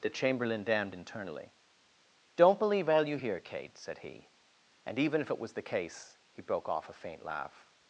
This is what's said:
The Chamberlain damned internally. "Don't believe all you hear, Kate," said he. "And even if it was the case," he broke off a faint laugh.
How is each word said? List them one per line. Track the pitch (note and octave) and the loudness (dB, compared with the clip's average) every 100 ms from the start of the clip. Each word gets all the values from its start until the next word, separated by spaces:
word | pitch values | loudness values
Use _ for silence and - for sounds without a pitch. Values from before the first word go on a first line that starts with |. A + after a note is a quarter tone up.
The | A2 | -4
Chamberlain | - C3 C3 A#2+ A2 | 0 0 2 0 -2
damned | G2+ G#2+ G2+ | 2 0 0
internally. | F#2 F2 A2+ F#2 D2 - _ _ _ _ _ _ _ _ - | -8 -12 -10 -10 -10 -12 _ _ _ _ _ _ _ _ 8
"Don't | F3 G3+ | 8 8
believe | G#3+ G3+ D#3 | 2 2 4
all | D#3 D3+ | 4 4
you | |
hear, | D3 B2 F2+ | 0 -2 -4
Kate," | - C#2+ C2 - | -6 -10 -10 -14
said | - D#2 | -12 -10
he. | D2+ - - _ _ _ _ _ - | -12 -16 -20 _ _ _ _ _ -8
"And | A2 | -2
even | D3+ D3+ | 0 0
if | B2 | -2
it | - | -4
was | A2+ | -4
the | - | -8
case," | - G#2+ E2 - - - _ | -4 -4 -4 -10 -18 -20 _
he | - | -16
broke | F#2+ F#2 - | -4 -4 -2
off | D#2+ - | -4 -6
a | |
faint | - F#2 D#2+ | -14 -12 -10
laugh. | E2 D2+ C#2 - - _ | -8 -8 -8 -14 -20 _